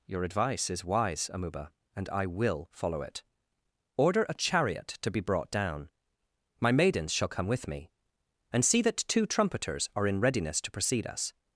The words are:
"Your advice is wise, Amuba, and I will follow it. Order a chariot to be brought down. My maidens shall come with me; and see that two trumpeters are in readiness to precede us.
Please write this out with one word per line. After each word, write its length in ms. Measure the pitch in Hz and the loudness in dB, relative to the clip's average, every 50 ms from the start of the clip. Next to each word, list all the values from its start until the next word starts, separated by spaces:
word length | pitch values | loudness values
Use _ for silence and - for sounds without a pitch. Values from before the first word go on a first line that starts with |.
| _ | _
"Your 180 | - 98 90 90 | -6 -4 -2 -2
advice 460 | 90 - 104 113 135 120 - - - | 0 0 0 0 2 0 -2 -2 -4
is 160 | 90 87 90 | -4 -6 -2
wise, 440 | 87 95 113 113 98 78 - - - - | 0 2 2 2 2 -2 -4 -6 -6 -4
Amuba, 380 | 95 92 82 76 71 73 - _ _ _ _ _ | -4 -4 -4 -6 -8 -10 -10 _ _ _ _ _
and 140 | 101 95 - | -8 -6 -4
I 160 | - 98 98 | -2 -2 -2
will 440 | 92 85 95 117 113 85 73 85 _ | -2 -2 0 0 0 0 -2 -6 _
follow 300 | _ - - 87 82 73 | _ -4 -2 -2 -2 -2
it. 220 | 67 - _ - _ _ _ _ _ _ _ _ _ _ _ _ _ _ _ | -6 -6 _ -14 _ _ _ _ _ _ _ _ _ _ _ _ _ _ _
Order 280 | - 135 170 185 220 220 | 2 4 4 4 2 0
a 60 | - 160 | 0 -2
chariot 680 | - - - 190 175 151 104 87 - - - - - | -2 -2 0 2 2 2 2 -2 -4 -8 -12 -14 -6
to 100 | - 110 | -6 -2
be 80 | 95 110 | -2 -2
brought 320 | 90 - 98 85 - - | 0 2 0 0 0 -2
down. 380 | - 104 101 90 76 73 71 - _ _ _ _ _ _ _ _ _ _ _ _ _ _ | -2 -2 -2 -2 -4 -6 -10 -12 _ _ _ _ _ _ _ _ _ _ _ _ _ _
My 120 | 120 117 | 2 4
maidens 400 | 123 139 175 190 - 87 78 78 | 4 6 4 4 2 0 -2 -2
shall 160 | - - 101 | -2 -2 -2
come 200 | 90 - - 90 | -2 -2 -4 -2
with 200 | 98 123 123 - | -2 -2 -2 -4
me; 220 | - 73 71 78 - _ _ _ _ _ _ _ _ _ _ _ _ | -8 -8 -8 -10 -16 _ _ _ _ _ _ _ _ _ _ _ _
and 140 | - 120 120 | 0 2 4
see 160 | - - 233 | 6 4 4
that 240 | 220 233 220 - - | 4 2 0 0 -4
two 200 | - - 226 220 | 0 2 2 2
trumpeters 640 | - - - 214 185 - - - - 73 71 - - _ | 2 2 2 2 2 0 -4 -4 -4 -4 -4 -4 -4 _
are 120 | 110 101 | 2 2
in 140 | 101 98 95 | 2 2 4
readiness 380 | 107 131 131 110 82 76 78 - | 2 2 2 2 -2 0 -2 -4
to 100 | - - | -4 -4
precede 360 | - 101 - - 131 113 - | -4 -2 -2 0 0 0 -2
us. 260 | - - - - - _ _ _ _ _ | -4 -6 -6 -6 -8 _ _ _ _ _